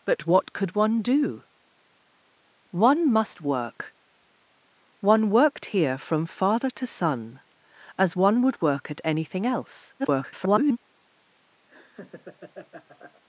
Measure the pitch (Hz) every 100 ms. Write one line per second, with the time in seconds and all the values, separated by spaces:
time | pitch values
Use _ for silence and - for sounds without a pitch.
0 | - 175 160 185 - - 185 208 214 226
1 | 214 277 240 110 _ _ _ _ _ _
2 | _ _ _ _ _ _ _ 175 233 294
3 | 320 220 214 - 147 131 120 - - _
4 | _ _ _ _ _ _ _ _ _ _
5 | 196 220 214 220 294 - - 196 147 135
6 | - 156 165 - 196 226 - - 254 -
7 | 170 127 113 127 _ _ _ - - -
8 | 185 180 196 233 262 - 156 143 - 156
9 | 160 156 160 190 233 220 117 - - _
10 | 269 135 131 - 185 208 294 233 _ _
11 | _ _ _ _ _ _ _ - - -
12 | 185 156 - - - - - - _ -
13 | - _